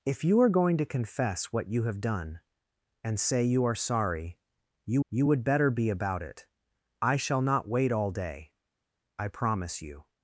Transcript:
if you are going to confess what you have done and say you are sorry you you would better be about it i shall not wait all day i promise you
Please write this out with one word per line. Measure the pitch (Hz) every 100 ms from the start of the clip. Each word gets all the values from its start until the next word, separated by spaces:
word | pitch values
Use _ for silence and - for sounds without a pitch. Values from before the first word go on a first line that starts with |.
if | - 135
you | 160 214
are | 247
going | 185 180 165
to |
confess | 151 131 110 - 120 92 -
what | 113 95
you | 117
have | 113 101
done | 117 101 80 80 _ _ _ _ _ _
and | 113 107
say | - 127
you | 123 127
are | 123
sorry | 113 - 117 101 82 82 - _ _ _ _
you | - 127 -
you | 113 143
would | 143
better | 120 147 143
be | 117 113
about | 92 98 90
it | 78 - - _ _ _ _ _
i | 117 139
shall | - 135
not | 131 135 98
wait | 123 131
all | 110 101
day | 92 87 71 78 _ _ _ _ _ _ -
i | 101
promise | - 117 104 85 -
you | 76 71 - _